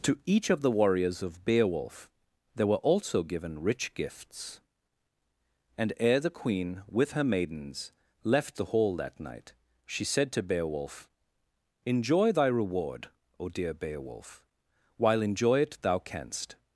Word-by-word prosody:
To 140 -1 +2
each 205 +4 +3
of 180 -6 +3
the 135 -2 +4
warriors 90 -5 +3
of 90 0 -8
Beowulf 115 -6 +1 0.5
there 105 - +2
were 105 - +4
also 185 - +2
given 80 -2 -7
rich - - -1
gifts. - - -9 1.2
And 110 -3 -1
ere 120 +3 +5
the 170 - -1
queen, 95 - -4
with 120 +8 +1
her 150 - 0
maidens, 80 - -3 0.3
left 145 +5 +2
the - - -3
hall 110 -4 +2
that - - -8
night - - -13 0.3
she - - -4
said 140 -1 +1
to 120 - -1
Beowulf: 75 -5 -4 0.8
"Enjoy 135 - +4
thy 150 -9 +4
reward, 105 -8 -2 0.3
O 90 - -6
dear 85 -4 -4
Beowulf, 75 -4 -11 0.5
while 110 -1 +4
enjoy 115 +5 +3
it 150 - 0
thou - - +2
canst. - - -8
110 Hz, 145 wpm, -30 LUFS, 90-135 Hz, 1.2 s, ere